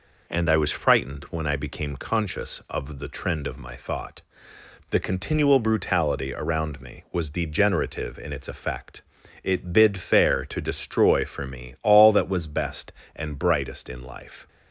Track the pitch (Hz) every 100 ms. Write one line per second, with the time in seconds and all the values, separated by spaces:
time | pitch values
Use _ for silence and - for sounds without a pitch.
0 | _ _ _ 87 82 80 76 - - 123
1 | - 69 76 82 78 73 76 - 76 69
2 | - 110 101 - 57 - - - 69 69
3 | 67 - 92 80 69 64 60 62 - 69
4 | - - _ _ - - - - _ 95
5 | - 92 - 151 143 135 110 110 - 90
6 | 78 69 69 50 76 80 78 64 64 53
7 | _ 87 78 87 82 80 101 87 67 -
8 | 60 - 71 71 - - - 62 - -
9 | _ _ - - 92 92 90 87 110 98
10 | - 104 82 67 67 - 76 - - -
11 | 101 73 65 - 67 64 64 62 107 104
12 | 107 101 85 92 78 73 71 - - -
13 | - - 78 71 87 78 67 65 - 62
14 | 62 50 50 - - _ _